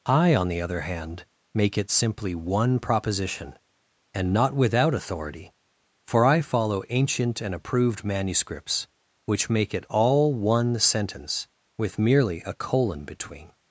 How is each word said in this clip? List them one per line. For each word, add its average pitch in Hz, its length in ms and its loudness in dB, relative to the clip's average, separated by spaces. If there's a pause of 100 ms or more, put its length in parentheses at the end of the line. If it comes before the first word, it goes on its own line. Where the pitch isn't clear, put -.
I, 160 280 6
on 92 140 4
the 85 140 -2
other 85 200 -4
hand, 82 440 -8 (280)
make 104 240 2
it 101 140 -2
simply 107 420 -2
one 101 460 0
proposition, 98 720 -2 (600)
and 92 200 0
not 131 220 2
without 131 380 2
authority, 78 600 -8 (540)
for 117 180 4
I 151 160 4
follow 110 480 -2
ancient 123 500 0
and 101 140 -6
approved 120 500 -2
manuscripts, 98 840 -4 (380)
which 104 240 0
make 110 240 0
it 92 160 -6
all 139 440 2
one 117 460 2
sentence, - 680 -2 (300)
with 110 220 -4
merely 110 460 2
a 92 80 -8
colon 101 500 -2
between. 73 480 -14 (180)